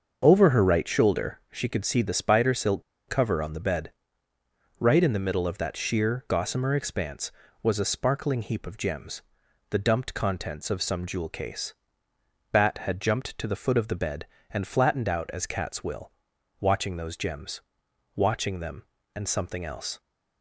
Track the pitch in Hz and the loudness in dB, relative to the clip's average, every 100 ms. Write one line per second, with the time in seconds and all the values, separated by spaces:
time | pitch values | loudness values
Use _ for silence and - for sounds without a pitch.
0 | _ _ 139 196 190 123 95 85 - - | _ _ 8 8 8 8 6 4 2 4
1 | 110 85 53 - _ - - 107 - 123 | 4 4 -4 -8 _ -6 -4 -2 0 0
2 | 98 90 - 110 127 123 107 95 _ _ | 0 -2 4 4 4 0 0 -2 _ _
3 | _ - 113 80 78 78 98 85 80 _ | _ 0 2 0 -2 -4 -2 -2 -4 _
4 | _ _ _ _ _ _ _ _ 117 151 | _ _ _ _ _ _ _ _ 4 6
5 | 165 104 95 92 87 85 82 - - 110 | 4 2 0 0 0 -2 -6 -4 -2 0
6 | 107 123 _ 87 85 - 95 139 - - | 0 -2 _ -2 0 -2 -2 -2 -2 -6
7 | 78 69 - - - _ 113 104 98 - | -6 -8 -12 -12 -20 _ 0 0 -2 0
8 | 127 139 147 123 107 107 - 107 98 76 | 0 0 -2 -2 -2 -6 -6 -4 -4 -4
9 | 92 - _ _ _ _ _ 101 101 113 | -10 -16 _ _ _ _ _ -2 2 0
10 | - - 101 92 - 76 - 95 - 90 | 0 -2 -2 -2 -6 -8 -4 -4 -2 -4
11 | 90 92 80 - 60 - - _ _ _ | -4 -4 -6 -6 -8 -8 -12 _ _ _
12 | _ _ _ _ _ 107 104 - - 92 | _ _ _ _ _ 4 4 0 -4 -2
13 | 113 113 - - 110 98 - 127 110 90 | 0 -2 -4 -8 -6 -2 0 0 0 -4
14 | 78 73 - _ _ 107 95 - 127 135 | -4 -4 -12 _ _ -6 -2 2 2 2
15 | 104 85 82 90 - - 82 - 87 57 | -2 -2 -4 -8 -6 -6 -6 -6 -8 -8
16 | - _ _ _ _ _ 95 98 98 85 | -12 _ _ _ _ _ 0 2 -2 -6
17 | 82 85 92 73 - - _ _ _ _ | -8 -6 -6 -6 -12 -14 _ _ _ _
18 | _ - 101 123 - 92 82 71 _ _ | _ 0 2 2 -4 -4 -8 -10 _ _
19 | _ 101 101 - 87 90 82 - - - | _ -8 -4 -4 -4 -6 -8 -8 -10 -12
20 | _ _ _ _ | _ _ _ _